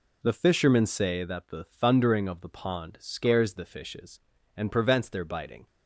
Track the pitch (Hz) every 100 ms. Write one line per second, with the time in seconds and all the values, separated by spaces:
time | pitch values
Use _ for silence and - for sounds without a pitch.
0 | _ _ 117 - 175 170 147 123 107 -
1 | 95 90 87 90 _ 80 - _ 120 127
2 | 120 110 95 87 - - 95 87 82 -
3 | - - 123 117 110 - 87 - - -
4 | - - _ _ _ - 107 117 113 131
5 | - 98 82 85 71 58 _ _